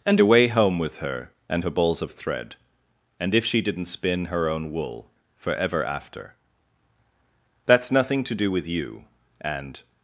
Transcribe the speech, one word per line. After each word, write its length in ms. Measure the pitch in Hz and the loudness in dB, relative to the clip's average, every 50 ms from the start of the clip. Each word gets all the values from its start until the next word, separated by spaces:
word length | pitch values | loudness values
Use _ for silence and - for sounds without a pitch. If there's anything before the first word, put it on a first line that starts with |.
| _ | _
And 140 | - - 104 | 2 4 6
away 280 | 101 101 117 120 120 | 6 8 8 6 6
home 320 | 117 113 120 107 95 90 85 | 6 4 4 4 4 2 0
with 180 | 80 73 - | -2 -4 -4
her, 340 | - 76 69 65 62 62 - _ _ _ | -6 -6 -6 -6 -8 -10 -14 _ _ _
and 180 | - 85 87 | -4 -4 -2
her 80 | 85 87 | -2 -2
balls 300 | 73 87 85 82 82 - | 0 2 2 2 0 -2
of 120 | 82 73 | -6 -8
thread. 420 | - - - - 71 62 58 57 - _ _ _ _ _ _ _ _ _ _ _ _ _ | -10 -8 -6 -6 -6 -6 -8 -12 -18 _ _ _ _ _ _ _ _ _ _ _ _ _
And 160 | - 98 95 | -4 2 2
if 100 | 113 110 | 2 2
she 160 | - - 113 | 2 -2 0
didn't 260 | 95 101 85 87 90 | -2 -2 -4 -4 -6
spin 400 | - - - - 92 90 90 90 | -8 -8 -4 -2 -2 -2 -2 -4
her 220 | 80 87 87 82 78 | -4 -2 -2 -2 -2
own 240 | 80 80 80 78 | -2 -4 -6 -6
wool 380 | 76 82 73 62 58 57 58 _ _ _ _ _ _ | -6 -6 -6 -6 -10 -14 -16 _ _ _ _ _ _
for 180 | _ - 87 80 | _ -6 -6 -4
ever 300 | - 92 92 90 80 62 | -2 -4 -2 -2 -4 -4
after, 500 | 60 73 71 - - - - - - _ _ _ _ _ _ _ _ _ _ _ _ _ _ _ _ _ _ _ _ _ _ _ _ _ _ _ | -4 -6 -8 -10 -14 -16 -16 -16 -16 _ _ _ _ _ _ _ _ _ _ _ _ _ _ _ _ _ _ _ _ _ _ _ _ _ _ _
that's 260 | - 123 123 - - | 4 4 4 4 2
nothing 320 | 131 135 123 - 139 135 123 | 2 2 2 2 -2 -2 -2
to 100 | - 120 | -4 -2
do 160 | 101 104 98 | 0 0 2
with 160 | 92 90 76 | 2 0 -2
you 380 | 82 85 85 71 58 55 55 - _ _ _ _ _ _ _ | -2 -4 -4 -4 -4 -10 -16 -20 _ _ _ _ _ _ _
and 400 | - 76 76 69 69 69 65 - _ _ _ _ | -8 -6 -6 -6 -10 -12 -16 -18 _ _ _ _